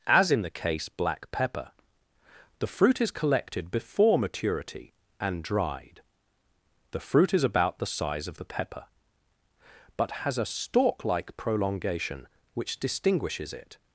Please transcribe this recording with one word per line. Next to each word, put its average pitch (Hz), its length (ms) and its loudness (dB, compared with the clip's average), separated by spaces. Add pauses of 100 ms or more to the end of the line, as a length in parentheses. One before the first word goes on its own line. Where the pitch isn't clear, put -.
As 175 240 6
in 123 100 4
the 87 80 -2
case - 400 -2
black - 420 -2
pepper, - 400 -4 (880)
the 110 80 0
fruit 254 340 4
is 226 100 0
collected 117 600 -2
before 196 480 2
maturity 90 720 -4 (280)
and 90 220 -4
dried. 80 580 -4 (920)
The - 80 -6
fruit - 340 4
is 170 100 2
about 95 360 2
the 107 80 -2
size 76 400 -4
of 85 120 -12
the - 80 -10
pepper, - 400 -8 (1120)
but - 260 -2
has 127 160 -2
a 110 60 0
stalk - 600 0
like 90 320 -2
prolongation 98 920 -2 (260)
which - 260 -6
distinguishes 95 720 -2
it. - 260 -14 (160)